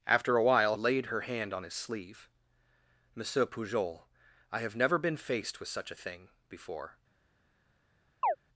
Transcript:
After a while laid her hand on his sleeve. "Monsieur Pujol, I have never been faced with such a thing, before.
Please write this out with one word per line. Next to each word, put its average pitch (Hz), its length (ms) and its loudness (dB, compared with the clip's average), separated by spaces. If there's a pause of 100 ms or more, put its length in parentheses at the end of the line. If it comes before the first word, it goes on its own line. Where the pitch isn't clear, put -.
After 123 300 4
a 117 80 6
while 110 340 6
laid 123 280 2
her 113 160 -4
hand 110 320 -4
on 92 80 -6
his 85 120 -12
sleeve. 104 540 -10 (840)
"Monsieur 117 320 0
Pujol, 101 600 -4 (420)
I 113 100 -4
have 113 160 -6
never 135 220 4
been 160 180 0
faced - 440 -4
with - 80 -10
such - 220 -8
a - 60 -10
thing, 90 340 -12 (180)
before. 80 500 -10 (1600)